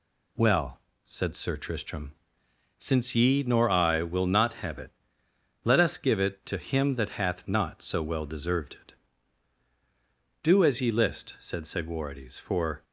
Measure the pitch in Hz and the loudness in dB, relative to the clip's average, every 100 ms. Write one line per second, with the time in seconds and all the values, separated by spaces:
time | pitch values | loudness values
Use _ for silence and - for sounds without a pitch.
0 | _ _ _ - 113 90 67 - _ _ | _ _ _ 2 4 4 0 -10 _ _
1 | _ - 90 76 - 76 - 80 - 78 | _ -4 -4 -2 -4 -6 -6 -8 -6 -8
2 | 71 - _ _ _ _ _ _ - 131 | -10 -14 _ _ _ _ _ _ 0 0
3 | 117 117 123 139 123 120 117 90 85 80 | 2 4 4 4 2 2 4 4 4 2
4 | 85 90 92 101 117 - 85 76 - _ | 0 0 2 2 2 -2 -8 -8 -12 _
5 | _ _ _ _ _ _ 113 139 170 - | _ _ _ _ _ _ 2 4 4 0
6 | 135 101 98 - - 92 - 135 139 123 | 0 2 0 -2 -8 -8 -2 0 0 0
7 | 101 - 92 90 - 107 80 - - 87 | -4 -2 -2 -2 -2 -2 -2 -4 -4 -2
8 | 78 80 76 78 80 90 73 - - _ | -2 -4 -4 -6 -2 -2 -4 -16 -20 _
9 | _ _ _ _ _ _ _ _ _ _ | _ _ _ _ _ _ _ _ _ _
10 | _ _ _ _ 156 196 165 117 123 110 | _ _ _ _ 2 4 4 2 0 2
11 | 98 - - - - 87 78 90 80 82 | 0 0 -12 -12 -8 -6 -4 -4 -4 -6
12 | 73 71 67 - - 92 82 76 _ | -6 -8 -14 -18 -4 -2 -2 -4 _